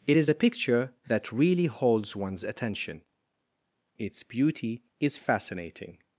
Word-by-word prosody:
It 145 +2 +7
is 155 -1 +6
a 155 - +6
picture 130 - +2
that 110 -3 0
really 170 +8 +4
holds 110 -8 +1
one's 95 -2 -6
attention; - - -5 0.9
its - - -8
beauty 120 -3 -1 0.2
is 145 -1 0
fascinating. 85 - -4
130 Hz, 125 wpm, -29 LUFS, 110-155 Hz, 0.9 s, It